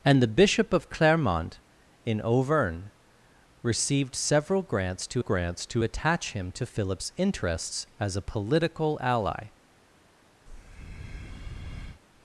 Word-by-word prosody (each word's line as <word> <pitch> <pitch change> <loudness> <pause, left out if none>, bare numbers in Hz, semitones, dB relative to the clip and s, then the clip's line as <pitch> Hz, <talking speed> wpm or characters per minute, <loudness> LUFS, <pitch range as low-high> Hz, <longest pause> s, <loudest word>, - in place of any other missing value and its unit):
And 140 -1 +7
the 125 - +5
bishop 200 - +5
of 180 - +1
Clermont 135 - +2 0.5
in 110 -2 -1
Auvergne 120 - +1 0.7
received 130 +4 +1
several 150 +6 +2
grants 95 - -3
to 125 - -3
grants 85 -7 -2
to 115 -1 -1
attach 155 +9 -1
him 95 -3 -7
to 125 - -6
Philip's 95 -5 -5
interests 90 - -2
as 100 -2 -3
a 100 - -3
political 155 - -1
ally. 120 -5 -1
120 Hz, 110 wpm, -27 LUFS, 95-155 Hz, 0.7 s, And